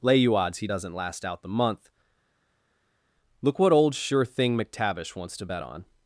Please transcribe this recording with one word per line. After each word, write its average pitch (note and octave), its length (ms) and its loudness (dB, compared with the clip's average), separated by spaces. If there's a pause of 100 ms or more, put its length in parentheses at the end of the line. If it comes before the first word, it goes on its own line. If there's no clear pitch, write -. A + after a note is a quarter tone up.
Lay B2+ 120 6
you B2 200 4
odds F2+ 240 0
he G#2+ 80 -6
doesn't F#2+ 280 -6
last F2+ 320 -8
out F2 180 -8
the F#2 60 -14
month... A2 420 -2 (1500)
Look C#3 160 0
what F#3 140 6
old D3+ 220 6
sure C3+ 320 0
thing B2 280 0
McTavish G2+ 600 -4
wants F2 240 -10
to G2 80 -10
bet F2 180 -8
on!" C#2+ 240 -14 (200)